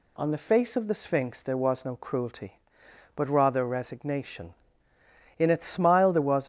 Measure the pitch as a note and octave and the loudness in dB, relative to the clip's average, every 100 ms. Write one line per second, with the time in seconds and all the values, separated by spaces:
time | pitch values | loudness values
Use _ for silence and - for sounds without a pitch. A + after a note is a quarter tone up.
0 | _ - D3 D3+ - A3+ A#3+ B3+ G#3+ G#3 | _ -6 -4 -4 2 2 2 -4 -4 -6
1 | - D#3 B2+ - - C3 C3 B2+ C3 B2 | -2 -2 -2 -8 -6 0 0 -2 -6 -10
2 | - C3 A#2+ - G2 _ _ _ - - | -6 -4 -4 -10 -16 _ _ _ -20 -20
3 | _ - C#3 C#3+ C3+ C3 B2 B2+ B2 B2 | _ -6 0 4 4 2 -2 -4 -6 -10
4 | C#3+ C#3 B2 - F2 _ _ _ _ _ | -6 -6 -6 -14 -14 _ _ _ _ _
5 | _ _ _ _ E3 E3 - - E3+ F3+ | _ _ _ _ 2 2 0 2 4 6
6 | F#3+ E3+ C#3 C#3 | 6 4 2 0